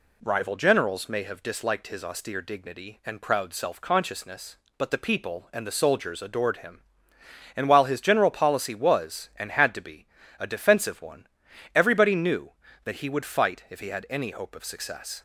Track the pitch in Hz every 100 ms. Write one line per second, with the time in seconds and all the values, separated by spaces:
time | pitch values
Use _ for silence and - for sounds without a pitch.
0 | _ _ 110 98 95 98 165 220 110 95
1 | - 107 98 92 117 - 113 104 - 98
2 | 87 87 - 95 87 101 90 87 95 107
3 | - 110 - 107 92 - 90 - - 185
4 | - 98 - 95 - - _ _ 135 131
5 | - 220 95 87 - 117 104 - 147 135
6 | - 85 101 120 120 110 87 90 _ _
7 | _ _ - - - - 139 143 135 127
8 | - 214 190 - 151 139 - 107 147 120
9 | 80 - - - 107 - 139 107 85 78
10 | _ _ - _ 98 110 - 208 110 87
11 | 80 78 _ _ _ - - 156 190 208
12 | 208 185 175 110 71 _ - - - 101
13 | 139 143 - - 104 85 _ 92 98 98
14 | - 139 120 - 95 - - - - 69
15 | - -